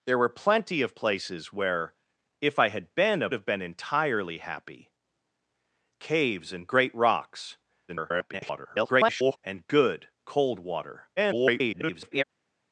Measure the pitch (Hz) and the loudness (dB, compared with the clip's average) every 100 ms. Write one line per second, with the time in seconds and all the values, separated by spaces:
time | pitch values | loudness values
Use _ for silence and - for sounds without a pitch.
0 | - 127 120 - 196 220 - 170 117 - | 2 2 2 2 2 2 2 -2 -2 0
1 | 113 98 - 87 - 101 98 87 82 _ | -2 -2 -4 -10 -8 -2 0 0 -4 _
2 | _ _ _ _ 143 139 113 104 87 - | _ _ _ _ -2 2 2 0 -6 0
3 | 208 196 101 117 101 101 90 85 - 147 | 2 2 -2 -4 -4 -4 -4 -10 -4 0
4 | 156 110 87 80 87 76 - 65 - _ | 0 -2 -4 -8 -10 -12 -12 -20 -20 _
5 | _ _ _ _ _ _ _ _ _ _ | _ _ _ _ _ _ _ _ _ _
6 | - 160 135 95 78 90 90 127 127 117 | -2 0 2 -2 -8 -12 0 2 2 4
7 | 117 87 - - - - _ _ - 85 | 4 4 -2 -16 -16 -18 _ _ -10 -8
8 | 78 87 - 98 - 71 - - 117 127 | -2 -4 -4 -10 -8 -10 -6 -4 2 4
9 | 131 - 131 - 95 98 - 147 120 80 | 4 2 0 0 -10 -10 2 4 4 0
10 | - _ - 143 135 101 87 82 73 - | -10 _ -4 0 0 -2 -4 -6 -6 -16
11 | - - 208 120 123 120 123 90 160 - | -10 -2 0 4 4 4 0 -2 -6 -6
12 | - - - _ _ _ _ | -8 -4 -4 _ _ _ _